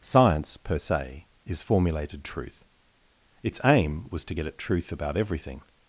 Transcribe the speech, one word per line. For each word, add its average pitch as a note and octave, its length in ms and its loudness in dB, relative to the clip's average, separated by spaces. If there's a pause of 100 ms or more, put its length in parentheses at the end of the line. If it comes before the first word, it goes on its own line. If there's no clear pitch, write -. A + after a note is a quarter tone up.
Science, F#2 540 4
per D#2+ 220 -2
se, C#2 500 -2 (180)
is F#2 160 -6
formulated D#2+ 640 0
truth. - 420 -10 (760)
Its - 220 -4
aim G#2 480 4
was D#2+ 140 -6
to - 100 -8
get D#2+ 120 -4
at - 140 -10
truth F2 320 -2
about D2 240 -4
everything. F2+ 460 -4 (280)